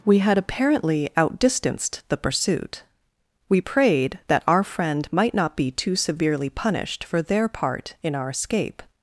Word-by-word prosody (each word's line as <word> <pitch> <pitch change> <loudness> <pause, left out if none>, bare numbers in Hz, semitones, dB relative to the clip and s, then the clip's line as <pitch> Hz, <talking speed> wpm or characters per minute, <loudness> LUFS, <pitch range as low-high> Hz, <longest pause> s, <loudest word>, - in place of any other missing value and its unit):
We 200 -2 +6
had 200 0 +4
apparently 195 - +1
outdistanced 255 +11 +1
the - - 0
pursuit. - - -1 0.7
We 190 -1 +5
prayed 185 - +2
that - - +2
our 175 +4 +5
friend 150 -7 -3
might 205 +8 +2
not 155 -7 0
be 135 -4 -1
too 185 +7 -2
severely 155 -5 0
punished 220 - -3
for 170 -1 -2
their 210 +7 +1
part - - -5
in 160 -3 -3
our 135 -1 -4
escape. 130 - -3
175 Hz, 155 wpm, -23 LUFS, 150-205 Hz, 0.7 s, We